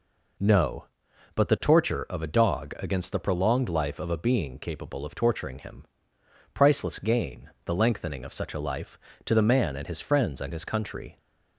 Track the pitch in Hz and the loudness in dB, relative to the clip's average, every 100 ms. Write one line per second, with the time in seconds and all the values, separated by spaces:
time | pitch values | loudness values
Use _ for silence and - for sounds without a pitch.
0 | _ _ _ _ 101 101 71 58 - _ | _ _ _ _ 4 6 4 -2 -14 _
1 | _ _ - - 107 107 - 160 - 71 | _ _ -8 0 2 2 6 4 4 -4
2 | 65 87 78 113 110 67 73 - 78 95 | -4 -6 0 2 2 0 -6 -8 -2 -2
3 | - 92 - 90 98 127 113 82 73 73 | -2 -2 -2 2 2 2 0 0 -2 -4
4 | 82 82 113 123 71 64 - 76 73 69 | -4 -2 0 0 -2 -6 -8 -8 -8 -8
5 | 76 - 117 110 69 64 - - - _ | -8 -2 0 0 -8 -10 -14 -16 -20 _
6 | _ _ _ _ _ - 143 - 87 - | _ _ _ _ _ 4 4 4 -2 -4
7 | 104 120 73 60 64 _ - 87 117 110 | 0 0 -2 -8 -18 _ -4 2 2 0
8 | 82 69 64 - 85 76 73 69 - - | -4 -6 -8 -8 -6 -4 -4 -6 -8 -16
9 | - - - 110 107 131 85 69 - 80 | -20 -16 0 4 4 4 2 -2 -6 -6
10 | - 143 101 65 71 82 - 110 107 - | 0 2 2 -2 -6 -6 -4 -4 -4 -8
11 | 53 - _ _ _ | -12 -16 _ _ _